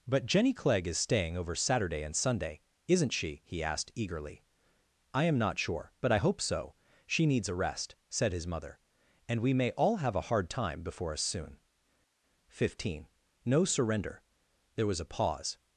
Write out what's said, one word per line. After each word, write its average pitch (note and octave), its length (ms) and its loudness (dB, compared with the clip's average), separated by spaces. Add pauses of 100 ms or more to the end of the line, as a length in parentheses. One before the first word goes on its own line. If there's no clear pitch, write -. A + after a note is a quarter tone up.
But B2+ 180 2
Jenny A3 260 4
Clegg G2+ 360 2
is E2+ 100 -2
staying F2+ 400 2
over E2+ 160 -2
Saturday F2 480 0
and D2+ 140 -6
Sunday, F2 460 0 (260)
isn't E3 260 4
she," D2 320 -6
he E2+ 160 -6
asked D#2 320 -2
eagerly." E2+ 480 -6 (720)
I D#3 120 2
am D#3+ 120 2
not G2 220 0
sure, - 420 -4
but B2+ 100 2
I A2 60 6
hope C#3+ 240 2
so, - 340 -4 (320)
she - 200 2
needs C3 240 2
a F2+ 60 -4
rest," F2 400 -2 (140)
said A2+ 220 0
his E2+ 160 -4
mother," D#2 320 -6 (500)
and A#2 120 0
we C3 120 4
may B2+ 180 2
all G3+ 260 2
have C3 180 -2
a F2 160 -2
hard G2+ 200 2
time E2 340 -4
before E2+ 300 -6
us - 80 -6
soon." D2 360 -6 (920)
Fifteen F2 600 -4 (360)
No C#3 200 4
SURRENDER A2 580 0 (540)
There A2 100 2
was G2+ 140 0
a E2 60 -6
pause. D#2 520 -2 (180)